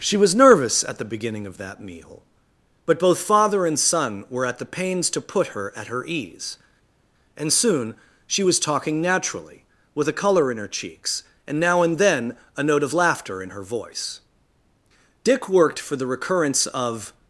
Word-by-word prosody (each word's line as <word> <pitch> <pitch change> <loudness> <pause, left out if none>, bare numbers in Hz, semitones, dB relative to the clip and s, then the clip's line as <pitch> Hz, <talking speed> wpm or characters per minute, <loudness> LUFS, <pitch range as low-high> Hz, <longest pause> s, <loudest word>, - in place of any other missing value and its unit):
She 205 - +1
was 205 -2 +5
nervous 230 - +7
at - - -9
the - - -8
beginning 110 -1 -8
of 95 -1 -16
that 100 -1 -12
meal, 85 -6 -19 0.6
but 165 - +3
both 180 0 +3
father 205 0 +3
and 155 -2 -2
son 115 - +1
were 125 0 -3
at 125 0 -5
the - - -10
pains 185 -2 -2
to - - -3
put - - -2
her 100 -1 -8
at 110 -2 -12
her 125 +2 -6
ease; 165 -1 -8 0.8
and 155 +1 -4
soon 140 - +3 0.3
she 200 - 0
was 180 -3 +4
talking 155 +1 -2
naturally, 185 +1 -3 0.3
with 150 +1 -1
a - - -4
colour 195 -10 +2
in 120 - -6
her 105 -1 -9
cheeks, - - -5 0.2
and 145 +2 -4
now 175 +1 +3
and 165 0 0
then 125 -12 +2 0.2
a 140 - -2
note 145 0 +2
of 145 +2 -2
laughter 165 - 0
in 95 - -13
her 100 +1 -13
voice. 95 - -8 1.0
Dick 255 -1 +2
worked 175 -5 +3
for 145 - -6
the 130 -1 -5
recurrence 140 +1 +1
of 115 -4 -6
150 Hz, 185 wpm, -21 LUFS, 115-180 Hz, 1.0 s, nervous